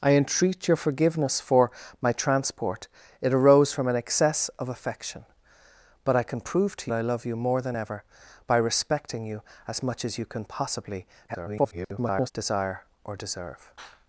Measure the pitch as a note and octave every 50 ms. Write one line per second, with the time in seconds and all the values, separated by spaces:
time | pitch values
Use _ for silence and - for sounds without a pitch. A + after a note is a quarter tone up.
0 | - C#3+ C#3+ C#3+ C#3 - - - F#3 F#3 F#3 _ - - E3 - - D#3 C3+ C3
1 | D#3 E3 D#3+ D#3+ D3 C3 - - - - C3+ B2+ B2 A#2 - - - - - _
2 | - A#2+ A#2 - - D3 C3+ C3+ C3+ - - - A#2 G2 F#2 - - _ _ -
3 | - - - _ - C3 C3 C3 C3 C#3 C#3 C#3+ D3 C#3 - - C3 B2 B2 A#2+
4 | A#2+ - - - D#3+ D3+ D3+ - - - _ - C3 B2+ B2 - - C3+ - _
5 | - - - - A2+ _ _ _ _ _ _ _ _ - _ _ _ _ _ _
6 | _ C#3 B2 B2 A#2 - - A#2+ - - - F3 G3+ G3+ - - - - A#2+ A2+
7 | A2+ A#2+ B2 A#2 - B2 A2+ A2+ A#2+ B2+ B2+ C3 B2 C3 A#2+ A2+ G#2+ - G#2+ G2+
8 | - _ _ - - - - - _ - A#2+ A#2+ A2+ A2+ - - - _ D3+ D3
9 | - - - A2+ A2+ A2 G#2+ G#2+ - - - - _ - A2+ - - B2+ A#2 -
10 | - A#2 - - A2 _ - A#2 G#2 - - - C#3 - - A#2+ - - G#2 F#2
11 | - _ _ - _ _ - F2 F2 G2+ G#3+ - - - - F2 F2+ _ G2 G#2
12 | A#2+ A2 G2 G2 B2+ B2 _ A#2 G#2 - A2 G2+ G2 F#2+ F#2 - - _ _ _
13 | _ - G#2 G2+ A2 G2+ - F#2+ F2 D#2+ - - - - _ - - - - _
14 | _